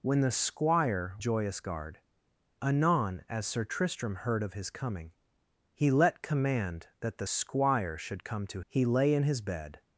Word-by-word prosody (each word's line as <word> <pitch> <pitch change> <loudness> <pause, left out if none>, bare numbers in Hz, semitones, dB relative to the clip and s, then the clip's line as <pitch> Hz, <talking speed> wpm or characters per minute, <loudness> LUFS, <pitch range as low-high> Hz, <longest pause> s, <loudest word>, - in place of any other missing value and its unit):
When 140 +1 +3
the 130 -1 +3
squire 120 - +2
Joyous 105 -2 -1
Gard, 80 -5 -8 0.6
anon 140 - +3
as 110 -2 -4
Sir 115 -1 -1
Tristram 120 - -2
heard 110 +2 -1
of 100 -2 -6
his 95 -3 -6
coming 90 -11 -7 0.6
he 145 -1 +3
let 160 +7 +5
command 125 - -1
that 115 -1 -5
the 100 - -4
squire 125 -6 +1
should 95 -2 -8
come 105 -3 -5
to 95 -1 -8
he 130 -2 +2
lay 130 +5 +4
in 145 -1 +3
his 140 -5 +1
bed. 80 -7 -7
115 Hz, 160 wpm, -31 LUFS, 95-135 Hz, 0.6 s, let